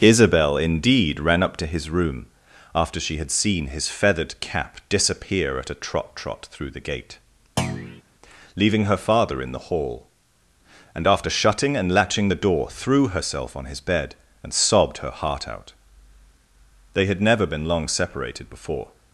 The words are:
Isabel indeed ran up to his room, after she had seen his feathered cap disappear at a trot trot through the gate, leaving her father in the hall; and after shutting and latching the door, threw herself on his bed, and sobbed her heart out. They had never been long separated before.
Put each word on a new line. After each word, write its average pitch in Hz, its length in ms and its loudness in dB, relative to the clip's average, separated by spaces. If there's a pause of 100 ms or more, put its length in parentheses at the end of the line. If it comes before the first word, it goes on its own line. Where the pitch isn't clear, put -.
Isabel 87 560 6
indeed 82 600 2
ran 85 240 2
up - 140 -2
to 85 100 -6
his 78 220 -6
room, 78 360 -2 (480)
after 82 260 -2
she 80 180 -6
had 78 120 -8
seen 87 380 0
his 71 200 -6
feathered 82 520 0
cap - 500 -8
disappear 87 720 0
at 65 100 -10
a 71 60 -8
trot - 400 -6
trot - 360 -10
through 71 200 -8
the 69 80 -14
gate, 67 400 -10 (1300)
leaving 107 300 4
her 101 120 2
father 95 460 0
in 64 80 -8
the 64 220 -8
hall; 65 360 -6 (880)
and 85 140 0
after 95 220 2
shutting 139 460 2
and 92 160 0
latching 101 360 2
the 92 100 2
door, 80 340 0
threw 139 380 0
herself 76 480 -6
on 69 80 -10
his 71 160 -10
bed, 78 360 -2 (280)
and - 80 -10
sobbed 82 460 4
her 65 120 -8
heart 71 380 -6
out. 50 240 -14 (1200)
They 98 140 2
had 95 160 0
never 107 240 4
been 76 180 -6
long 82 240 -2
separated 69 640 -6
before. - 420 -10 (220)